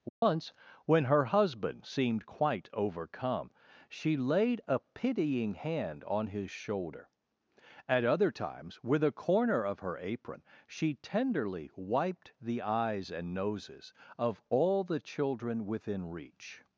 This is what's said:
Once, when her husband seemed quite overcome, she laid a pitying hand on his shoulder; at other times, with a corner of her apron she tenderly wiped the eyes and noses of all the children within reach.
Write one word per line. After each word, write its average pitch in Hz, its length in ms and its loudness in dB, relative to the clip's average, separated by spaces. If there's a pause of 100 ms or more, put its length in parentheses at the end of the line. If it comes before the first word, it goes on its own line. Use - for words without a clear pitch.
Once, - 480 2 (340)
when 156 200 6
her 139 200 6
husband 120 600 2
seemed 117 400 2
quite 139 480 -2
overcome, 92 760 -2 (360)
she 156 300 0
laid 190 500 2
a 131 120 2
pitying 143 760 0
hand 104 500 -4
on 107 240 0
his 98 220 -4
shoulder; 92 600 -6 (760)
at 127 180 2
other 151 280 4
times, 73 500 -8
with 147 220 2
a 147 80 4
corner 196 500 2
of 98 180 -2
her 87 180 -4
apron 95 440 -8 (260)
she 156 260 -2
tenderly 120 840 -2
wiped 131 640 -2
the 117 220 -2
eyes 107 500 0
and 87 220 -4
noses 95 600 -4 (240)
of 120 320 0
all 185 360 4
the 165 160 -2
children 117 640 -2
within 101 400 -2
reach. - 580 -10 (140)